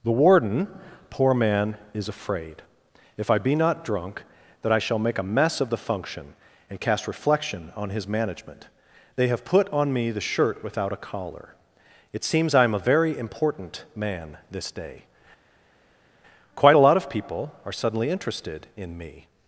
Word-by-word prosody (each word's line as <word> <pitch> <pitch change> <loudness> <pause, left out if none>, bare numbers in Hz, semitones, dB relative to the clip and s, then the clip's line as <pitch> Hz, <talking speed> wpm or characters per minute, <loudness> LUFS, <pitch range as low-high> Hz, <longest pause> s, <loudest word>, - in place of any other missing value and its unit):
The 115 - 0
Warden, 150 - +5 0.4
poor 135 -1 +3
man, 105 -2 +1 0.2
is 105 0 -6
afraid, 95 -6 -7 0.5
if - - -6
I - - +5
be 135 +3 +1
not 160 0 +1
drunk, 100 -3 -5 0.4
that 110 - 0
I 110 - +5
shall 115 +2 -1
make 115 0 -1
a - - -2
mess 125 - +1
of 130 -4 -2
the 115 - -1
function - - -7 0.3
and - - -11
cast - - -1
reflection 150 - -2
on 105 -1 -6
his 100 -1 -6
management... 105 -4 -5 0.5
They 125 0 +2
have 120 -2 -2
put 195 +2 +4
on 145 -1 +1
me 120 -2 -1
the 105 -2 -6
shirt - - 0
without - - -4
a - - -10
collar.. - - -11 0.6
It - - -8
seems 160 -1 +1
I 130 -2 +8
am 110 -3 0
a 100 - -2
very 160 0 +3
important 110 - -5
man 90 -8 -7
this - - -7
day. - - -13 1.5
Quite 145 +2 +8
a 145 -3 +8
lot 140 - +8
of 190 - -8
people 105 -2 -7
are - - -9
suddenly 115 0 -2
interested 115 - -6
in 90 -5 -11
me. 80 -5 -16
115 Hz, 170 wpm, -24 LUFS, 100-145 Hz, 1.5 s, I